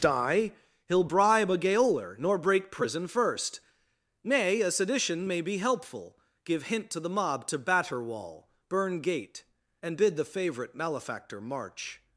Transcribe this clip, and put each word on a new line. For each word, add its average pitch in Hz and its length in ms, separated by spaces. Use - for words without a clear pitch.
Die? 151 500
He'll 180 180
bribe 202 460
a 185 80
gaoler 185 600
nor 180 200
break 190 340
prison 175 340
first! 180 540
Nay, 220 380
a 180 100
sedition 190 560
may 175 160
be 190 160
helpful, 180 580
give 160 180
Hint 220 280
to 165 80
the 165 100
mob 175 380
to 151 100
batter 139 440
wall, 101 460
burn 185 320
gate, 143 440
And 170 160
bid 196 180
the 147 80
favourite 143 500
malefactor 127 680
march. 113 600